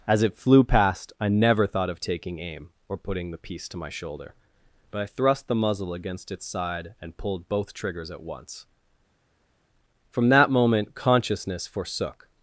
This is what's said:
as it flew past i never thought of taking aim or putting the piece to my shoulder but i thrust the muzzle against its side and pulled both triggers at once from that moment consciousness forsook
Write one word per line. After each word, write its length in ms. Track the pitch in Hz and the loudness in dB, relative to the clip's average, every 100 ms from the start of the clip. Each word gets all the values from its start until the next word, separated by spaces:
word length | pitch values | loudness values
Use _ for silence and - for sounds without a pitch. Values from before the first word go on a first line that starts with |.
| - | 2
as 160 | 110 | 2
it 140 | 107 - | 2 0
flew 260 | 127 135 | 6 8
past 500 | 127 117 98 92 - - | 8 4 4 0 -14 -4
i 80 | 104 | 0
never 400 | 104 113 110 101 | 4 4 4 2
thought 220 | 95 92 | 0 -4
of 100 | 85 | -4
taking 400 | - 85 92 82 | -6 -6 -6 -10
aim 300 | 85 76 78 _ _ | -10 -12 -16 _ _
or 80 | 98 | -10
putting 340 | - 92 87 | -6 -6 -6
the 60 | 82 | -10
piece 300 | - 85 - | -12 -12 -10
to 80 | 90 | -10
my 120 | 78 | -10
shoulder 440 | - 82 73 71 _ _ _ _ _ _ | -10 -10 -12 -14 _ _ _ _ _ _
but 120 | 104 | -8
i 40 | |
thrust 440 | 101 - 135 139 - | -8 0 0 0 -2
the 80 | 117 | 0
muzzle 380 | 107 98 92 | 0 -2 -6
against 380 | 87 92 92 - | -8 -8 -10 -10
its 140 | 95 - | -12 -8
side 480 | 98 87 87 85 - | -6 -6 -6 -10 -14
and 160 | 82 - | -16 -8
pulled 300 | 104 92 87 | -6 -6 -4
both 260 | 104 98 | -4 -4
triggers 360 | - 101 85 80 | -8 -8 -8 -10
at 140 | 82 | -12
once 420 | 80 67 - - - _ _ _ _ _ _ _ _ _ _ _ _ _ _ | -12 -14 -14 -20 -20 _ _ _ _ _ _ _ _ _ _ _ _ _ _
from 200 | - 120 | 2 4
that 220 | 135 139 | 6 6
moment 440 | 127 120 110 104 - | 4 4 2 0 -2
consciousness 720 | 131 123 - 101 - 90 - | 2 2 2 -6 -4 -8 -8
forsook 600 | 104 90 - 82 - - _ | -8 -8 -6 -6 -8 -20 _